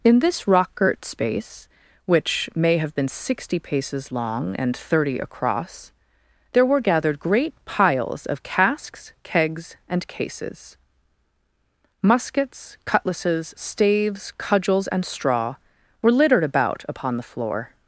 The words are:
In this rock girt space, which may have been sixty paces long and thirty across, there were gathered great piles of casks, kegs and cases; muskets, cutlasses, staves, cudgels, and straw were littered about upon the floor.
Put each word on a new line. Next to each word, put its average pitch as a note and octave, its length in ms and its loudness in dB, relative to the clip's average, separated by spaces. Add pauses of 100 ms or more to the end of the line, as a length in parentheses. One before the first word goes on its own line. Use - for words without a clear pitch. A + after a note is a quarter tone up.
In A#3 140 6
this E4 300 0
rock F#3 260 2
girt - 320 -2
space, - 600 -6 (400)
which - 480 0
may E3 240 2
have D3+ 160 -4
been C#3 120 -2
sixty - 520 -6
paces C#3 520 -6
long B2 460 -4
and B2 180 -2
thirty D3 440 0
across, - 760 -6 (600)
there B3 100 6
were C4+ 160 2
gathered D#3+ 400 0
great A#3 340 0 (120)
piles - 580 0
of - 180 -4
casks, - 680 -2 (120)
kegs D#3+ 520 -2 (140)
and F3+ 180 -2
cases; - 680 -10 (1200)
muskets, - 840 0
cutlasses, E3 720 -2
staves, G#3 840 -2
cudgels, G3 480 2
and F#3 180 -2
straw B2 520 -2 (440)
were A#3 120 6
littered B3+ 320 4
about C3+ 420 0
upon B2 300 -4
the A#2+ 120 -8
floor. A2+ 440 -6 (140)